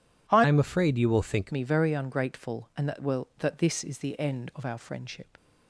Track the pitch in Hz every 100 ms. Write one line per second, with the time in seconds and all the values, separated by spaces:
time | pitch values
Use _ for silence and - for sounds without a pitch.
0 | _ _ _ 160 143 147 135 180 175 120
1 | 117 113 - 110 - 143 123 156 160 147
2 | 131 135 127 - - 113 113 - 143 -
3 | 139 131 - _ 151 - 170 - - 135
4 | 139 - 147 131 123 - 127 117 - 131
5 | 127 - - - _ _